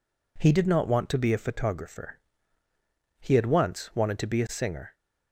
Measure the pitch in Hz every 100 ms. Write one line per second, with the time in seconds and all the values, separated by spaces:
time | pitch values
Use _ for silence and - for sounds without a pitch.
0 | _ _ _ - 156 156 180 165 - 120
1 | 117 131 120 110 - - 113 82 82 -
2 | - - _ _ _ _ _ _ _ _
3 | _ _ - 131 113 165 104 95 - 120
4 | 107 104 107 117 117 - 113 73 69 _
5 | _ _ _